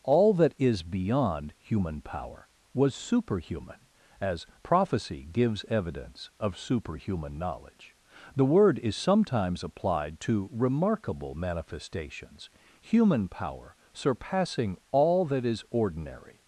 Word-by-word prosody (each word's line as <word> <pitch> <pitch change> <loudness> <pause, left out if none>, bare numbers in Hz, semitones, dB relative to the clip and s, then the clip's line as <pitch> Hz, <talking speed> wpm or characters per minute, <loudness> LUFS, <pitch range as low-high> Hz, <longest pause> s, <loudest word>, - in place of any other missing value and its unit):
All 210 +4 +7
that 165 -6 +4
is 125 -8 +2
beyond 95 - -1
human 85 -9 -3
power - - -11 0.3
was 135 0 +3
superhuman; 165 - -3 0.4
as, - - -3 0.2
prophecy 70 +1 +1
gives 115 0 +1
evidence 105 -7 -5
of - - -3
superhuman 75 -6 -5
knowledge; 90 +3 -9 0.4
the 135 - +5
word 185 +6 +7
is 110 -4 -2
sometimes 125 - +2
applied 75 +2 -3
to 100 -4 -1
remarkable 130 - -1
manifestations 85 -2 -8 0.3
human 205 - +4
power, 65 -10 -10 0.2
surpassing 150 - -1
all 170 +7 +5
that 135 -5 -1
is 115 -4 -2
ordinary. 80 - -4
110 Hz, 110 wpm, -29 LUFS, 85-140 Hz, 0.4 s, All